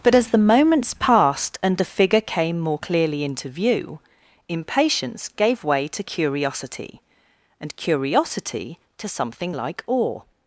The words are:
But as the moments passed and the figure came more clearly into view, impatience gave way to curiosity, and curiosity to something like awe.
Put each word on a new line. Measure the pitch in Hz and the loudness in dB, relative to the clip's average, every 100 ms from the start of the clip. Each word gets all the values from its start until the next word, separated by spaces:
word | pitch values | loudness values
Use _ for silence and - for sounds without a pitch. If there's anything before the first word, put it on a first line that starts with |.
But | 247 | 6
as | 247 226 | 4 4
the | 220 | 4
moments | 208 240 320 320 - | 6 6 6 4 0
passed | - - 226 143 143 - - | -4 4 6 6 2 -8 -2
and | 190 185 | -2 0
the | |
figure | 180 - 190 220 | -2 0 2 2
came | 220 - 165 170 | 0 -2 -2 -2
more | 160 151 | -2 -4
clearly | - 170 160 147 | -2 0 0 -2
into | 143 135 135 | -4 -6 -10
view, | 143 226 180 - 151 _ _ _ _ - | -2 0 0 -4 -14 _ _ _ _ -6
impatience | 165 160 269 311 - 123 - - | -6 -2 2 2 0 -4 -8 -14
gave | - 214 247 | 0 0 2
way | 151 139 147 | 0 0 0
to | - | -8
curiosity, | 196 - 151 143 139 - 135 - - - _ _ _ _ _ _ | -8 -2 -2 0 -4 -4 -10 -12 -14 -16 _ _ _ _ _ _
and | 156 - | -14 -6
curiosity | - 147 135 214 330 - - 107 95 170 _ - | -2 0 2 0 0 -6 -6 -8 -8 -14 _ -14
to | 208 | -10
something | - 120 - 180 | -6 -6 -6 -8
like | 151 123 - - | -6 -6 -8 -4
awe. | 254 175 95 _ _ | 0 0 -4 _ _